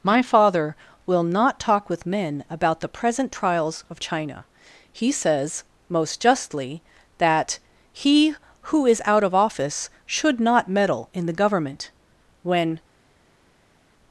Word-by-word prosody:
My 215 +6 +4
father 205 -11 +4 0.3
will 180 -1 +2
not 205 +11 +1
talk 205 -3 +1
with 170 -1 -6
men 170 -7 -4
about 165 0 -1
the - - -7
present 235 +2 -2
trials 165 -4 -2
of 170 - -17
China; 155 -4 -6 0.5
he 240 +3 -1
says, 155 - -1 0.2
most 160 -3 -2
justly, 160 - 0 0.3
that 160 -2 +2 0.3
he 295 +1 +4 0.3
who 305 -5 +2
is 230 -5 +4
out 210 0 +4
of 185 -1 0
office 190 -8 0 0.2
should 305 -6 +1
not 230 -4 +3
meddle 200 0 0
in 180 -3 -5
the 170 - -2
government. 175 -7 -1 0.5
When 170 -2 0
185 Hz, 130 wpm, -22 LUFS, 160-230 Hz, 0.5 s, My